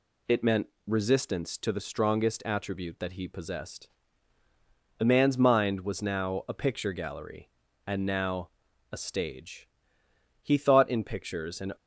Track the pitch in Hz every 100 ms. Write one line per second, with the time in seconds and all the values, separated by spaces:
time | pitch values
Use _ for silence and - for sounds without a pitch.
0 | _ _ - 120 117 110 - _ - 110
1 | 104 135 - 92 82 - - 101 - -
2 | 107 107 113 - - 104 - 92 87 82
3 | 90 90 90 - 85 82 - - - _
4 | _ _ _ _ _ _ _ _ _ _
5 | 117 127 139 127 127 113 101 98 92 95
6 | 104 98 95 95 - 113 139 127 104 87
7 | 78 73 78 - - _ _ _ - 101
8 | 98 95 95 92 92 _ _ _ _ -
9 | - 98 80 65 87 - _ _ _ _
10 | _ _ _ _ - 143 - 135 131 120
11 | - 104 - 85 80 87 95 -